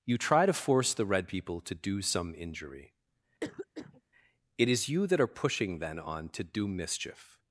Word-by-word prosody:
You 120 - +2
try 155 +8 +6
to 195 - +5
force 130 -5 +4
the 115 -4 -1
red 95 -2 +1
people 90 -3 -6
to 90 +2 -7
do 100 +3 -4
some 85 -4 0
injury. 80 -5 -12 1.7
It 120 - +6
is 125 -4 +3
you 175 +8 +1
that 180 -1 +4
are - - +5
pushing 105 - -1
then 80 0 -6
on 80 0 -8
to - - -6
do 100 +5 -3
mischief. 90 -4 -5
95 Hz, 175 wpm, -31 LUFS, 85-125 Hz, 1.7 s, try